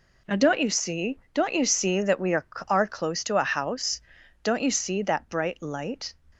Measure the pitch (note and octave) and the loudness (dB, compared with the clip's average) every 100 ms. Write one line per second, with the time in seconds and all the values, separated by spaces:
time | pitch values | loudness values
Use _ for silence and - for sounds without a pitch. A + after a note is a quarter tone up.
0 | _ _ - G3+ C#4 F#4 B3 - - E3 | _ _ -4 4 4 4 0 -2 -2 -4
1 | G3 C4+ _ - - E4 B3 - F#3+ F#3 | -4 -6 _ 0 0 2 2 2 2 2
2 | G3+ F#3 F#3 E3 - - - F#3+ G#3 - | 2 0 2 0 -2 -14 0 2 2 -2
3 | D#3+ E3+ - G3+ C3 D3 C#3 B3+ - - | -4 -4 0 0 0 -2 -2 -4 -4 -6
4 | _ - - _ G#3+ A#3 C4+ - - F#3+ | _ -20 -20 _ -2 0 0 0 -2 -2
5 | G3+ D#3 - E3 E3 - D#3 C#3+ D#3 C#4 | 0 -2 -2 -4 -2 -4 -8 -6 -8 -8
6 | - - - | -12 -14 -20